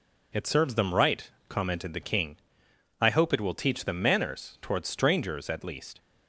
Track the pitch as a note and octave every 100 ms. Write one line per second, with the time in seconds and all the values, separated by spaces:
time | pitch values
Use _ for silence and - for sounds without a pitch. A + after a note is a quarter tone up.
0 | _ _ _ G#2+ - D3+ D#3 A2 G2 F2+
1 | D3 - - _ _ - F#2 F2+ F2 D#2
2 | - G#2 D#2 D2+ _ _ _ _ _ _
3 | A2+ A2 E3 A2+ G2+ E2+ C3 B2 - F2
4 | A2+ G3+ F2+ C2+ - - - F#2+ - -
5 | C3+ F#3 G2 D2+ - D#2+ F2 C2+ - -
6 | _ _